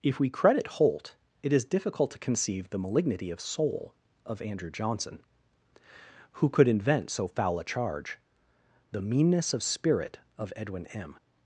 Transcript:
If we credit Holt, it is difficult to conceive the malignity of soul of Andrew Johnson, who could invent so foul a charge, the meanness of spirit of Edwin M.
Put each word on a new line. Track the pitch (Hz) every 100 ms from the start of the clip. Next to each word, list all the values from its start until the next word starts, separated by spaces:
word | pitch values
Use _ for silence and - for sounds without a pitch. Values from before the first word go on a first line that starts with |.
If | 147 131
we | 131
credit | - 190 269
Holt, | - - 151 76 - - _ _
it | 143
is | 139
difficult | 117 190 - - 139
to | -
conceive | - 117 - 95 92
the | 98
malignity | 92 120 170 92 92
of | 85
soul | - - 151 - - _ _ _
of | - 107
Andrew | 107 98 85
Johnson, | 80 110 113 - - _ _ _ _ _ _ - - - - -
who | - 147
could | - 123
invent | 110 104 147 -
so | - 95
foul | - 95 87
a |
charge, | - 127 117 76 - - _ _ _ _ _ _ _
the | 104
meanness | 98 127 170 175 165
of | 127
spirit | - - 165 110 78 - _ -
of | 104
Edwin | - 104 92 80
M. | 107 80 71 _ _